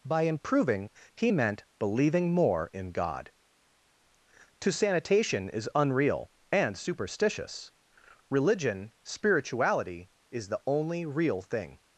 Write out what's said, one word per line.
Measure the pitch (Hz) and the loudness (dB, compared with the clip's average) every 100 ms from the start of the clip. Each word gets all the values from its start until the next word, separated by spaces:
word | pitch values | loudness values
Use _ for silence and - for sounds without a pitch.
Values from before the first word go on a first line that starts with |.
By | 131 160 | -2 0
improving | 165 156 - 277 175 98 101 - - | 2 0 0 2 2 0 -4 -14 -20
he | - 233 | -2 2
meant | 185 110 104 _ _ | 4 2 0 _ _
Believing | 104 110 147 175 175 | 0 2 4 4 2
more | 175 147 85 82 | 4 4 2 -2
in | 95 92 | -6 -6
God. | 87 85 67 67 _ _ _ _ _ _ _ _ _ _ - - _ | -2 -2 -4 -10 _ _ _ _ _ _ _ _ _ _ -20 -20 _
To | 202 | -2
sanitation | 175 208 175 - 202 220 107 95 | 2 2 2 2 2 2 -2 -2
is | 110 113 147 | -6 -2 2
unreal | 143 131 143 76 - _ _ | 2 4 2 0 -6 _ _
and | 190 135 98 | 0 0 -4
superstitious; | - 175 95 - 208 - - - - _ _ _ - - _ | -8 -6 -6 0 -2 -2 -12 -14 -18 _ _ _ -20 -20 _
religion, | 135 147 220 135 98 101 _ | 2 2 2 -2 -4 -10 _
spirituality, | - - 214 170 - 120 160 185 92 87 92 _ _ | -16 -2 2 2 0 -2 0 0 -4 -10 -16 _ _
is | 123 98 | -10 -6
the | 113 - | -4 0
only | 147 156 170 160 | 0 0 -4 -4
real | 139 165 92 | 0 0 0
thing." | - 113 80 69 _ | -4 -6 -6 -14 _